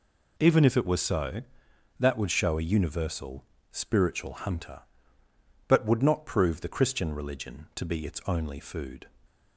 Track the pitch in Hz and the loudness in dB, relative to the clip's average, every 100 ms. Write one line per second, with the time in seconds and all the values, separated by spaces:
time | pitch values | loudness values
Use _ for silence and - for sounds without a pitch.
0 | _ _ _ _ 160 160 139 123 90 90 | _ _ _ _ 6 8 6 4 2 0
1 | - 82 69 98 - - _ _ _ _ | 0 -2 -2 -6 -10 -20 _ _ _ _
2 | 123 117 101 - 90 78 82 104 85 80 | 0 2 -2 0 0 0 2 2 2 -2
3 | 80 - 69 67 _ _ _ - - 110 | -4 -6 -10 -12 _ _ _ -14 0 2
4 | 87 - 71 - - 85 - 69 _ _ | 2 -2 -12 -10 -6 -6 -8 -18 _ _
5 | _ _ _ _ _ _ _ 131 110 113 | _ _ _ _ _ _ _ 2 4 2
6 | 143 151 - 110 90 80 85 - 127 - | 2 0 -2 2 2 0 -8 -2 -2 0
7 | 82 73 71 69 64 64 78 - 85 82 | -4 -4 -6 -8 -10 -14 -14 -8 -4 -4
8 | 71 - - 87 78 71 - 85 67 65 | -6 -8 -2 -2 -2 -8 -8 -8 -8 -12
9 | - _ _ _ _ | -18 _ _ _ _